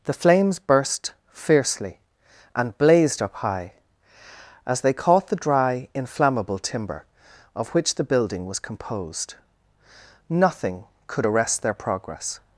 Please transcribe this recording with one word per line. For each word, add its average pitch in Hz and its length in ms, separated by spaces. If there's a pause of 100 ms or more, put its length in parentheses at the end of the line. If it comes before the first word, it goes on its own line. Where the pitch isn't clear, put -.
The 143 80
flames 190 440
burst - 540 (200)
fiercely, 127 680 (560)
and 123 240
blazed 160 420
up 101 140
high, 95 380 (920)
as 127 160
they 135 120
caught 180 340
the - 80
dry 131 580
inflammable 127 640
timber 92 480 (500)
of - 140
which - 260
the 170 80
building 104 440
was 95 100
composed. - 760 (920)
Nothing 160 580 (200)
could 123 220
arrest 113 380
their 110 100
progress. - 680 (180)